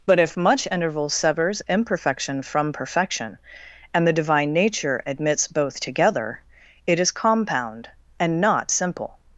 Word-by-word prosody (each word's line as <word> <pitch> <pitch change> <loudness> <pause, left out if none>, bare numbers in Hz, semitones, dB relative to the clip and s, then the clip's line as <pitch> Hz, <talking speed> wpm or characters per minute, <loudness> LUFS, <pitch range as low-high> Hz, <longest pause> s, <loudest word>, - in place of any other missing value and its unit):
But 190 -2 +6
if 165 -1 +3
much 195 +10 +3
interval 160 -5 -2
severs 165 +5 +1
imperfection 160 - -1
from 150 +2 -2
perfection, 130 - -3 0.5
and 170 -1 +3
the 165 - +5
Divine 150 -2 +1
Nature 175 -6 +1
admits 150 +2 0
both 145 -5 -3
together, - - 0 0.5
It 175 -1 +3
is 180 - +4
compound, 165 - -1 0.3
and 170 -1 0
not 215 +1 +2
simple. 180 -2 -2
165 Hz, 135 wpm, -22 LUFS, 145-180 Hz, 0.5 s, But